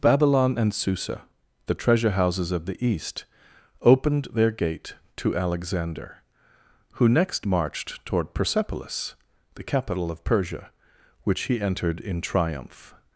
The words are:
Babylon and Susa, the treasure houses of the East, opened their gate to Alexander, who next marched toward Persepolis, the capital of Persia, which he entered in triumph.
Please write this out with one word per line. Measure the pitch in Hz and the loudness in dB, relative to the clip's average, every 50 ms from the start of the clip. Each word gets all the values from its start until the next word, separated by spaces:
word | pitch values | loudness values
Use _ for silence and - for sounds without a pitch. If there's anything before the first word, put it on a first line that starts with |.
Babylon | - 117 131 143 151 143 143 135 127 127 127 | 6 4 4 6 4 4 4 4 4 2 2
and | 123 110 107 | 2 0 0
Susa, | 101 - - 98 95 - - - 60 - - _ _ _ _ _ _ _ _ | 0 0 -2 -2 -2 -2 -4 -8 -8 -10 -10 _ _ _ _ _ _ _ _
the | - 87 | -6 -4
treasure | - - 123 117 113 117 107 | 0 4 2 4 4 4 2
houses | 92 98 92 90 85 92 90 85 | 2 2 2 2 2 -2 -2 -2
of | 92 85 82 | -2 -4 -4
the | 92 90 - 123 | -6 -6 -2 -2
East, | 123 104 80 - - - - - _ _ _ _ - - - _ _ _ _ | -2 -2 -2 -4 -10 -12 -14 -16 _ _ _ _ -20 -20 -20 _ _ _ _
opened | - 117 131 131 - 151 147 147 139 - | 6 6 6 8 6 0 0 0 -4 -2
their | 117 117 113 113 | 0 2 2 2
gate | 110 - 95 82 80 76 - - - - _ _ _ | 2 0 -2 -2 -2 -6 -10 -18 -18 -18 _ _ _
to | - - 107 - | -2 -2 0 0
Alexander, | 85 92 87 87 87 87 85 95 87 82 85 80 - - - - - _ _ _ _ _ _ _ _ _ _ _ _ _ _ | 0 0 -2 -2 -4 -4 -4 -4 -2 -2 -4 -6 -8 -10 -14 -16 -20 _ _ _ _ _ _ _ _ _ _ _ _ _ _
who | _ - 127 113 | _ 2 4 4
next | 120 151 185 - - - - | 6 4 2 0 -4 -6 -2
marched | 101 95 87 80 76 - - - - - - _ | 0 2 2 0 0 -4 -8 -10 -10 -14 -14 _
toward | - - 87 82 - _ | -2 -2 -2 -2 -2 _
Persepolis, | - 117 - - 214 208 - - 65 - - - - - - - _ _ _ _ _ _ _ _ | -4 -2 0 0 -2 -2 -2 -6 -10 -8 -10 -10 -10 -10 -12 -14 _ _ _ _ _ _ _ _
the | - | -16
capital | - - - 131 - - 95 92 87 85 | -6 -2 -2 -2 -2 -2 -4 -4 -4 -4
of | 82 - | -6 -6
Persia, | _ - 117 104 90 85 85 - - - _ _ _ _ _ _ _ _ _ _ | _ 0 0 0 0 -2 -6 -10 -12 -16 _ _ _ _ _ _ _ _ _ _
which | _ 104 92 - - | _ -2 -2 0 0
he | - 123 110 | -2 -2 0
entered | 104 98 92 - - 85 82 87 | 0 -2 -2 0 0 -2 -2 -2
in | - - 90 87 | -6 -6 -6 -4
triumph. | - - - 92 85 82 78 67 - - - - - - - _ _ _ _ | -6 0 0 0 0 0 -2 -6 -10 -14 -18 -20 -20 -20 -20 _ _ _ _